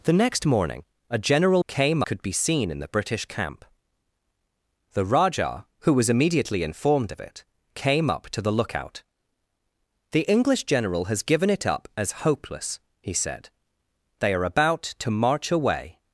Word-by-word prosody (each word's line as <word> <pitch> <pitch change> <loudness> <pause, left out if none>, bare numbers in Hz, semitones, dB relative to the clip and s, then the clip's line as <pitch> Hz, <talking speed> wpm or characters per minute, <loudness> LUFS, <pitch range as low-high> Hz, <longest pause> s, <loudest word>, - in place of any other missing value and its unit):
The 160 - +3
next 220 -2 +3
morning 90 - +1 0.3
a 120 - 0
general 180 - +4
came 140 +1 +2
could 100 -4 -6
be 100 - -5
seen 150 - +1
in 75 - -8
the 70 - -9
British - - -3
camp. - - -7 1.3
The 100 - 0
rajah, 140 - +1 0.2
who 160 - +4
was 125 -3 +3
immediately 120 - +2
informed 120 - 0
of - - -12
it, - - -16 0.3
came 140 +2 +2
up - - -4
to 115 - -4
the 105 -1 0
lookout. 115 -1 -4 1.1
"The 155 +1 +2
English 245 +4 +3
general 100 - 0
has 105 0 -1
given 165 - +3
it 195 -4 -1
up - - -2
as - - -3
hopeless," - - -2 0.2
he - - -7
said. - - -2 0.7
"They 100 - +2
are 90 -1 0
about 150 - +2 0.2
to 120 - -4
march 120 +10 +1
away." 165 -6 -1
135 Hz, 160 wpm, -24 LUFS, 105-160 Hz, 1.3 s, general